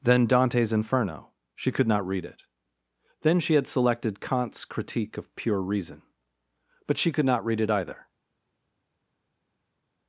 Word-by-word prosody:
Then 125 Hz, -1 st, +6 dB
Dante's 120 Hz, -2 st, +3 dB
Inferno. 110 Hz, -, -1 dB, 0.3 s
She -, -, -1 dB
could -, -, +2 dB
not 105 Hz, -3 st, +2 dB
read 95 Hz, -2 st, -3 dB
it. -, -, -15 dB, 0.8 s
Then 165 Hz, +3 st, +4 dB
she 160 Hz, -1 st, +2 dB
had 140 Hz, -3 st, +4 dB
selected 120 Hz, -5 st, 0 dB
Kant's 125 Hz, -2 st, -3 dB
Critique -, -, -5 dB
of -, -, -11 dB
Pure 105 Hz, -4 st, -1 dB
Reason. 95 Hz, -1 st, -4 dB, 0.8 s
But -, -, 0 dB
she 170 Hz, -, +2 dB
could 150 Hz, -2 st, 0 dB
not 125 Hz, -3 st, +2 dB
read 115 Hz, -1 st, 0 dB
it 110 Hz, 0 st, +1 dB
either. 100 Hz, -4 st, -2 dB
115 Hz, 145 wpm, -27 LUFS, 105-125 Hz, 0.8 s, Then